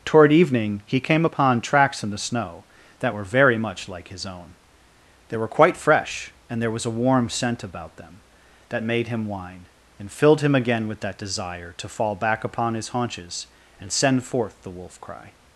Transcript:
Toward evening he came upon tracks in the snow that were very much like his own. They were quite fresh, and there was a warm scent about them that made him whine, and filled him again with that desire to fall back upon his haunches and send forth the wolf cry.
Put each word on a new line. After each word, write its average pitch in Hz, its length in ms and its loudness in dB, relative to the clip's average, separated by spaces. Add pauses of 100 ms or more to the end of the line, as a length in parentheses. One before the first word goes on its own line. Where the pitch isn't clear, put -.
Toward 151 260 8
evening 120 540 4
he 131 140 -2
came 156 260 2
upon 135 380 2
tracks 139 420 2
in 107 80 -4
the 101 60 -8
snow 98 480 -6 (360)
that 120 140 -2
were 104 120 -6
very 120 340 4
much 104 300 -6
like 87 200 -14
his 95 180 -12
own. 90 280 -14 (760)
They 113 80 -6
were 110 120 -2
quite - 280 4
fresh, - 560 0 (160)
and 117 140 -4
there 113 80 0
was 110 140 -6
a 117 60 -2
warm 120 380 2
scent 120 340 -4
about 85 340 -14
them 87 240 -20 (480)
that 113 140 -6
made 117 260 -2
him 110 180 -4
whine, 92 420 -12 (300)
and 101 120 -14
filled 147 300 6
him 143 140 2
again 117 320 0
with 107 140 -8
that 98 180 -8
desire 90 600 -8
to 104 100 -14
fall 107 260 -4
back 110 300 -2
upon 117 300 -4
his 110 140 -8
haunches 110 580 -8 (340)
and 101 100 -14
send 131 320 2
forth 117 400 -4
the 98 80 -14
wolf 90 300 -16
cry. 82 320 -16 (240)